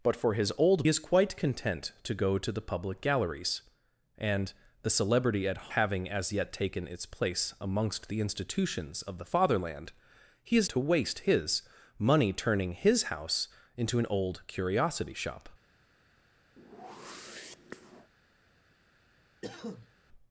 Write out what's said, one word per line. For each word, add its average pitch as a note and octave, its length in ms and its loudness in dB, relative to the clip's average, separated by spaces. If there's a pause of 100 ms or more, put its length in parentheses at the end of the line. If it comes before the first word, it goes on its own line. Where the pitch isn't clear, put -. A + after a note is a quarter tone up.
But A#2 120 4
for A2+ 180 2
his G#2+ 240 2
Old E3 300 6
Is D#3 120 4
quite F#3+ 380 4
content A#2 640 -2
to - 140 -4
go F#2+ 240 2
to - 120 -2
the G#2 100 -4
public F#2+ 400 -6
galleries; F#2 640 0 (560)
and G2 340 0 (300)
"the A2 80 0
Celebrity G#2+ 560 2
at - 260 -6
Having G2 380 0
as G2+ 240 -4
yet F#2+ 200 -2
taken F#2+ 340 -2
its - 220 -10
place - 520 -4
amongst G#2 480 -2
the A2 120 -2
institutions G2 840 -4
of F#2 160 -10
the F2+ 80 -10
Fatherland, F2+ 680 0 (520)
he - 120 0
is G#3 140 4
to - 100 0
waste C#3+ 420 2
his, G#2 420 2 (360)
money A2+ 340 4
turning G2 380 0
his A3 400 2
house - 380 -4 (280)
into A#2+ 220 0
an A#2 100 0
old F#2+ 380 -2
curiosity G2 680 -2
shop. - 340 -10 (4000)